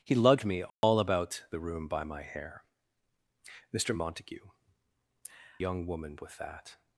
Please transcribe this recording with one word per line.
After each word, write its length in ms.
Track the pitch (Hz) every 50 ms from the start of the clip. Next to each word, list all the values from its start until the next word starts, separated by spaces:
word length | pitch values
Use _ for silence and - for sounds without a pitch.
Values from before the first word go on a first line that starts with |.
| _
He 120 | - 139
lugged 300 | 120 113 127 139 131 107
me 180 | 104 92 90 90
all 360 | - _ _ - 110 110 110
about 440 | 101 98 95 87 87 - - - - _
the 80 | - 82
room 280 | 82 85 82 82 80
by 160 | 76 78 76 78
my 200 | 78 76 73 73
hair, 400 | - - 76 71 78 - - _ _ _ _ _ _ _ _ _ _ _ _ _ _ _ _ _ - - - _ _
Mister 220 | - 104 - - 92
Montague. 520 | 85 82 82 80 - - - 85 82 - 98 _ _ _ _ _ _ _ _ _ _ _ _ _ _ _ - - - - - - -
Young 240 | 92 92 92 90 85
woman 320 | 87 87 80 78 76 73 73
with 180 | - - -
that? 380 | - 76 73 76 73 _ - - _ _ _ _